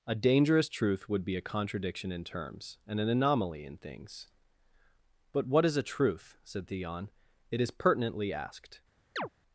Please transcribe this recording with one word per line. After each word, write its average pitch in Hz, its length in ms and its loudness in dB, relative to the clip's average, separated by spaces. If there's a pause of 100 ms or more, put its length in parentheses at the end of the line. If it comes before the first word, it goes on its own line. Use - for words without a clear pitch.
A 113 80 0
dangerous 143 520 6
truth 101 400 0
would 101 160 0
be 92 120 -2
a 90 60 -2
contradiction 98 680 -4
in 87 120 -6
terms, - 640 -10
and 107 120 -2
an 107 80 2
anomaly 117 580 2
in 69 120 -12
things." - 520 -14 (1000)
"But 139 140 0
what 143 180 4
is 156 140 2
a 135 60 0
truth?" - 600 0
said 92 260 -8
Theon. 90 420 -6 (420)
"It 117 80 -2
is 120 100 0
pertinently 113 640 0
asked. - 480 -10 (760)